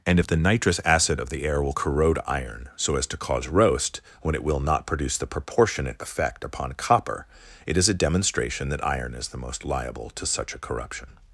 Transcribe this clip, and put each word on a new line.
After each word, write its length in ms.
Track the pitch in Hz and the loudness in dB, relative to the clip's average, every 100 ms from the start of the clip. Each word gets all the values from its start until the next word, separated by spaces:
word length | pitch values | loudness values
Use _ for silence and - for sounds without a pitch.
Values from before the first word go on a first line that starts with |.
And 140 | - 87 | 4 4
if 100 | 82 | 4
the 100 | 82 | 4
nitrous 420 | 87 117 98 82 | 4 4 4 2
acid 340 | 80 82 - 71 | 4 4 4 0
of 100 | 60 | -2
the 140 | 71 | -4
air 180 | 73 73 | 0 0
will 120 | 69 | 0
corrode 480 | 69 76 71 80 82 - | -2 0 4 4 4 0
iron 420 | 69 60 55 62 - | -4 -4 -12 -16 -6
so 200 | - 69 | -2 -2
as 100 | - | -2
to 100 | - | -6
cause 320 | - 64 65 | -2 -2 2
roast, 520 | 85 110 62 - - - - | 4 6 4 -2 -8 -18 -6
when 140 | 78 | -2
it 80 | 76 | 0
will 180 | 73 73 | 0 0
not 260 | 71 71 - | 2 0 0
produce 300 | - 67 - | -4 -2 -2
the 100 | - | -4
proportionate 760 | - - - 113 - 65 - | -6 -2 4 4 2 -6 -8
effect 440 | - - 73 - | -8 -4 -4 -4
upon 300 | - - 65 | -10 -6 -8
copper, 540 | 65 - 120 - - - - - - | -6 2 2 2 -8 -10 -20 -20 -14
it 120 | - 80 | -2 2
is 120 | 92 | 4
a 60 | |
demonstration 760 | 92 78 87 101 - 62 - 69 | 4 2 2 2 -2 -4 -4 -4
that 140 | 73 | -2
iron 300 | 73 67 62 | -2 -2 -6
is 140 | 60 - | -8 -10
the 80 | 64 | -10
most 280 | 62 65 | -10 -8
liable 460 | 73 67 62 58 57 | -4 -4 -4 -8 -12
to 160 | - - | -8 -4
such 260 | - - | -4 -6
a 60 | 58 | -10
corruption. 480 | - 58 62 - - - - | -6 -6 -6 -12 -12 -20 -20